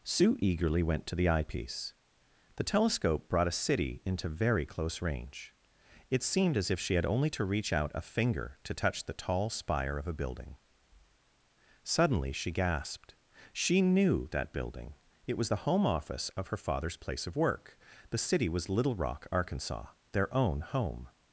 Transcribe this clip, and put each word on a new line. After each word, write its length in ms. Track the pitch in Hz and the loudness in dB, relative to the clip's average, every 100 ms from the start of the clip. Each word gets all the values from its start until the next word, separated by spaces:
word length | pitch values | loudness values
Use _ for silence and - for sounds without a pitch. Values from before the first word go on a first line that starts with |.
Sue 320 | - - 202 - | -4 4 4 4
eagerly 420 | 98 87 85 80 | 0 2 2 2
went 240 | 80 78 - | 2 0 -2
to 80 | |
the 140 | 87 87 | 0 2
eyepiece. 640 | 80 78 - 57 - - _ _ _ _ _ _ | 2 0 -6 -8 -8 -10 _ _ _ _ _ _
The 80 | - | -6
telescope 680 | - 202 220 - 90 76 - | 0 2 2 2 2 0 2
brought 180 | 87 87 | 2 2
a 100 | - | 0
city 440 | - 139 69 62 | 0 0 0 -2
into 240 | 95 90 87 | -4 -4 -4
very 360 | 78 110 104 | 0 2 2
close 360 | 73 - 80 - | 0 -4 -4 -2
range. 520 | 87 65 65 - - _ _ _ _ - _ | -4 -4 -8 -14 -18 _ _ _ _ -20 _
It 140 | 131 | -2
seemed 340 | - 190 185 123 | 0 2 4 2
as 120 | 92 | 0
if 100 | 92 | -2
she 160 | - | 2
had 100 | 90 | 2
only 240 | 85 113 151 | 2 2 0
to 140 | - | 0
reach 260 | 98 104 - | 0 0 2
out 200 | 80 73 | 0 0
a 80 | - | -4
finger 560 | - - 120 85 57 - | -4 0 0 0 -4 -10
to 100 | - | -10
touch 320 | - 98 - | 0 0 0
the 80 | - | -8
tall 360 | - - 92 110 | -6 -2 -2 -2
spire 480 | - - 76 67 71 | -4 -2 0 0 -2
of 100 | 76 | -4
a 60 | |
building. 420 | 76 67 - - - _ _ _ - _ _ _ _ _ _ _ _ | -4 -4 -6 -12 -16 _ _ _ -20 _ _ _ _ _ _ _ _
Suddenly 480 | - - 165 104 67 | -4 2 4 4 0
she 200 | 67 - | -4 -4
gasped. 640 | 82 90 76 - - - - _ - - | 0 2 2 -4 -12 -16 -20 _ -20 -12
She 280 | - - 180 | -4 2 4
knew 460 | 185 185 196 85 65 | 6 6 6 4 2
that 220 | 76 - | -2 -2
building! 420 | 71 60 62 62 - _ _ - | -4 -4 -6 -12 -14 _ _ -6
It 100 | 104 | -2
was 140 | 113 | 0
the 160 | 104 | 0
home 200 | - 185 | 2 2
office 460 | 175 80 - 67 - - | 2 0 -2 -8 -6 -6
of 120 | 90 | -6
her 80 | 101 | -6
father's 400 | - 69 80 - | -2 -2 -4 -6
place 300 | - 65 - | -8 -6 -6
of 100 | 110 | -2
work. 400 | 156 - - - - - - | -2 -2 -10 -20 -20 -20 -8
The 80 | 117 | -6
city 300 | - 180 95 | 0 0 2
was 200 | 87 - | 0 0
Little 260 | 98 135 | 0 0
Rock, 320 | 104 67 67 - | 0 -2 -4 -2
Arkansas, 560 | 90 87 - - 57 - _ _ | -2 -2 -6 -6 -8 -10 _ _
their 200 | 101 95 | -2 0
own 260 | 131 120 71 | 2 2 0
home! 480 | 82 135 95 58 64 _ _ | -2 -4 -4 -6 -12 _ _